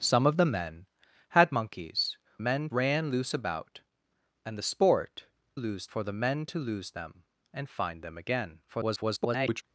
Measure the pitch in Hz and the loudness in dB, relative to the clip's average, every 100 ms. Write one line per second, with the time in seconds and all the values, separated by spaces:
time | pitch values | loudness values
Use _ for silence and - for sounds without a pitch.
0 | - 123 139 160 170 98 85 80 - _ | 4 6 6 4 2 2 -4 -10 -20 _
1 | _ _ _ 170 170 123 107 - 82 - | _ _ _ 6 6 4 -2 -8 -8 -6
2 | - - _ - 113 135 156 120 135 147 | -6 -8 _ -6 -2 -2 -2 0 2 0
3 | 156 127 127 139 101 82 - - _ _ | 0 -2 -2 -4 -4 -6 -8 -20 _ _
4 | _ _ _ _ 117 107 - - 190 110 | _ _ _ _ -10 -6 -6 4 6 6
5 | - - - _ _ - 113 98 - 113 | 2 -12 -20 _ _ -6 -4 -4 -6 -6
6 | 101 101 123 143 151 170 123 104 90 87 | -4 -2 -2 -2 -4 -6 -4 -6 -6 -10
7 | 82 87 _ _ _ - 139 - 90 82 | -12 -14 _ _ _ -10 -8 -4 -4 -4
8 | 82 82 87 127 95 80 _ 117 110 107 | -10 -10 -2 -2 -2 -10 _ -2 -2 0
9 | 110 107 120 120 131 117 - | -2 0 0 0 0 -2 -6